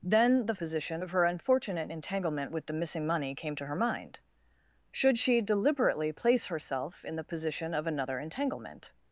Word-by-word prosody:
Then 230 +5 +4
the 225 - 0
position 160 +1 -3
of 180 0 -7
her 180 -1 +4
unfortunate 175 - 0
entanglement 165 -3 -3
with 160 -1 -5
the 155 - -7
missing 160 0 0
money 150 -4 -1
came 150 +1 -6
to 140 - -6
her 145 - -4
mind. 235 +6 -2 0.7
Should 265 -3 +4
she 240 -1 +6
deliberately 205 - +1
place 240 +8 +4
herself 155 -2 -3
in - - -6
the 160 +2 -7
position 160 0 -2
of 150 - -2
another 135 -5 -2
entanglement? 265 - -6
165 Hz, 170 wpm, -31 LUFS, 155-220 Hz, 0.7 s, she